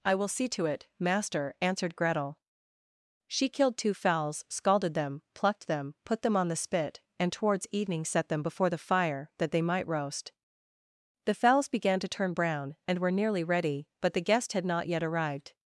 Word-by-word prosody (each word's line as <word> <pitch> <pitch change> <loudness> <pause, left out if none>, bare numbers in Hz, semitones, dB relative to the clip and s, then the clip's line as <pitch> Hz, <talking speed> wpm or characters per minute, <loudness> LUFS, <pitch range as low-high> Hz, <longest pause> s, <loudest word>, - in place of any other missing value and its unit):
'I 195 -1 +4
will 200 +1 0
see 255 +6 0
to 185 -6 -1
it, 150 - -3
master,' 180 -6 0
answered 180 -1 0
Gretel. 155 -3 -1 0.9
She 270 - +2
killed 265 -3 +2
two 210 -3 +1
fowls, 160 -6 0
scalded 195 -4 +2
them, 145 -2 -3
plucked 200 +1 0
them, 145 -3 -3
put 225 -1 -2
them 230 -5 +3
on 185 -2 +3
the 165 - -2
spit, 160 -2 -2 0.2
and 180 0 +1
towards 205 +1 +1
evening 195 -6 -2
set 160 +1 +1
them 155 -2 -1
before 180 +3 +1
the 170 - -2
fire, 155 -4 0
that 165 -3 -1
they 170 - +3
might 180 +2 0
roast. 150 -3 -4 0.9
The 210 - +3
fowls 255 +6 +6
began 195 -5 +2
to 195 - -4
turn 190 -1 -1
brown, 155 -4 -1
and 180 0 +2
were 180 0 +1
nearly 200 -2 +1
ready, 160 -4 0
but 180 - +1
the 185 - +1
guest 220 +6 +2
had 185 -2 0
not 170 -2 -1
yet 165 -1 0
arrived. 160 -3 -2
175 Hz, 190 wpm, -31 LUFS, 160-195 Hz, 0.9 s, fowls